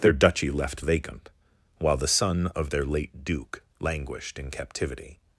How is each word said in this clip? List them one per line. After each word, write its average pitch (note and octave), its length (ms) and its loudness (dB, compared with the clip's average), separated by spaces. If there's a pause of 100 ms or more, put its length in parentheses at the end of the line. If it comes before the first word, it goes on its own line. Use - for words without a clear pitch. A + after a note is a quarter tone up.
Their E2+ 120 8
duchy D#2+ 360 4
left C#2 320 -4
vacant, - 480 -2 (500)
while D2+ 200 2
the C#2+ 100 0
son F2 480 2
of D2+ 140 -2
their C#2+ 160 0
late D2 400 -4
duke D2 360 -6 (200)
languished D2+ 580 -6
in C2+ 100 -10
captivity. C2 680 -8 (180)